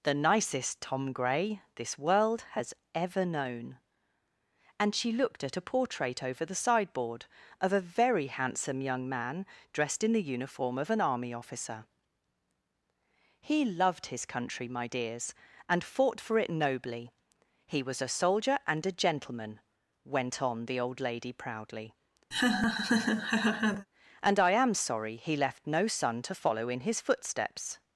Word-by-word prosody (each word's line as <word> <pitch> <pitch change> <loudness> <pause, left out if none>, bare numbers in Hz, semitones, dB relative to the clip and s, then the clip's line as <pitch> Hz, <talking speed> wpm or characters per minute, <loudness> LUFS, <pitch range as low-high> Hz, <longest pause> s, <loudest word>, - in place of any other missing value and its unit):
"The 145 - +3
nicest 155 - +3
Tom 135 0 -3
Gray 165 +12 0
this 120 - -4
world 205 +9 +4
has - - -4 0.2
ever 180 +3 0
known." 130 - -4 1.0
And 205 0 +3
she 235 - +2
looked 235 - 0
at 140 +5 -4
a 180 - -6
portrait 235 - -1
over 130 +4 -3
the 190 +3 -4
sideboard 170 - +1 0.3
of 190 +1 +2
a 200 -3 +2
very 235 - +3
handsome 130 +1 -2
young 130 -1 -2
man 130 +8 -4 0.3
dressed 150 +7 +1
in 220 - +4
the 225 -2 +3
uniform 130 -2 -3
of 145 - -3
an 225 -2 +3
Army 120 -5 0
officer. 120 -2 -8 1.5
"He 300 0 +2
loved 185 - +1
his 125 -3 -5
country, 125 0 -5
my 120 0 -4
dears, 120 -1 -4 0.3
and 175 0 +3
fought 265 0 +2
for 225 0 +2
it - - 0
nobly. 130 -7 -2 0.6
He 145 - -1
was 130 0 -5
a 130 -3 0
soldier 215 +10 +4
and 155 0 +1
a 190 -2 -3
gentleman," 120 - -1 0.4
went 130 -1 -2
on 120 -3 -1
the 125 +1 -2
old 125 +1 -3
lady 125 -1 -4
proudly, 110 -2 -9 2.3
"and 200 0 +5
I 180 -1 +8
am 245 +1 +6
sorry 110 - -1
he 150 +6 -2
left 140 +1 -1
no 160 +7 +3
son 120 - 0
to 190 - -5
follow 115 -10 0
in 125 +1 -3
his 230 +1 0
footsteps. - - -2
135 Hz, 150 wpm, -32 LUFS, 125-190 Hz, 2.3 s, I